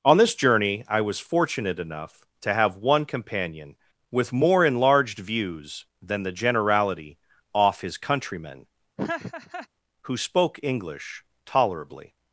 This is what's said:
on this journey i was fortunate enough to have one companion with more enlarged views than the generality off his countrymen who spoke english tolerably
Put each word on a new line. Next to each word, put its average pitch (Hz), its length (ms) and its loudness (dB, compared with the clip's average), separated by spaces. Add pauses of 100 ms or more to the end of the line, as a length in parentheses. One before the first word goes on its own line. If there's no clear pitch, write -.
on 147 140 8
this 226 160 4
journey 107 540 2
i 107 140 0
was 104 180 -2
fortunate 135 580 -2
enough 80 480 -10 (160)
to 104 140 -2
have 107 200 4
one 139 300 2
companion 87 720 -8 (340)
with 120 240 -2
more 170 320 4
enlarged 131 540 4
views 92 640 -8 (160)
than 98 220 -6
the 92 80 -4
generality 104 880 0 (340)
off 101 280 4
his 90 180 -10
countrymen 80 680 -6 (1400)
who 127 140 -6
spoke - 460 0
english 101 600 -8 (200)
tolerably 80 680 -2 (180)